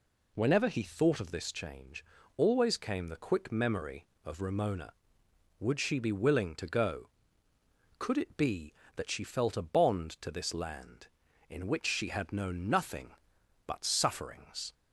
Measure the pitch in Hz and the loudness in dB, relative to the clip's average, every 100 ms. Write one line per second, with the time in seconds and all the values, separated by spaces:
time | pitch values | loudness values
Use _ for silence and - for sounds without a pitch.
0 | _ _ _ - 113 196 233 - 101 - | _ _ _ 2 6 6 4 0 -4 2
1 | 165 143 85 82 - - 80 69 65 - | 4 4 -4 -6 -6 -8 -8 -10 -14 -16
2 | - - - - 175 254 233 - - 92 | -18 -20 -14 2 4 6 2 2 -2 -2
3 | 85 80 - - - 110 120 101 76 69 | -2 -8 0 0 2 0 2 0 -4 -10
4 | _ _ - 78 95 98 104 95 64 _ | _ _ -10 -6 -4 0 0 -2 -8 _
5 | _ _ _ _ _ _ 104 143 - 143 | _ _ _ _ _ _ -2 0 0 0
6 | 113 98 127 143 90 80 90 117 104 67 | 0 2 4 4 0 -6 -2 0 0 -2
7 | - _ _ _ _ _ _ _ _ _ | -12 _ _ _ _ _ _ _ _ _
8 | - 285 - - 139 92 76 _ - - | -2 -2 -2 0 2 2 -6 _ -14 -8
9 | - - 104 - 120 104 82 165 156 95 | -6 -4 -4 0 2 0 2 6 6 4
10 | 80 - - 82 - 85 82 71 60 60 | -4 -8 -8 -4 -4 -4 -4 -8 -14 -20
11 | - _ _ _ _ 87 92 156 - - | -20 _ _ _ _ -8 -2 -2 0 -2
12 | 92 104 90 101 95 90 95 180 - 71 | -2 -4 -2 -2 -2 -2 2 0 0 -10
13 | - - _ _ _ _ - - - - | -12 -20 _ _ _ _ -8 -4 0 2
14 | - - 65 - - - - _ _ | 2 0 -10 -10 -14 -12 -12 _ _